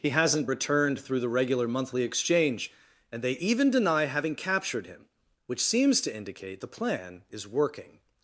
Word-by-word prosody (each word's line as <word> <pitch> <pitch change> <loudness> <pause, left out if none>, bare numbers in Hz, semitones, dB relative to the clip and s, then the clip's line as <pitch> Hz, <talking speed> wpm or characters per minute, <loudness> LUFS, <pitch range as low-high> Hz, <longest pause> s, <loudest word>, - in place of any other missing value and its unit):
He 150 - +1
hasn't 155 0 +3
returned 145 +1 +1
through 130 -1 -3
the 125 - -2
regular 125 0 0
monthly 125 0 -2
exchange 150 -2 +1 0.4
and 115 0 -9
they 125 0 0
even 235 - +2
deny 165 -12 +3
having 150 +2 -2
captured 190 +5 -2
him - - -20 0.4
which - - -2
seems 260 +2 +4
to - - -4
indicate 95 -2 -12
the - - -11
plan 90 -1 -6
is 105 -1 -11
working." 140 +7 -3
135 Hz, 170 wpm, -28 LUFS, 120-160 Hz, 0.4 s, seems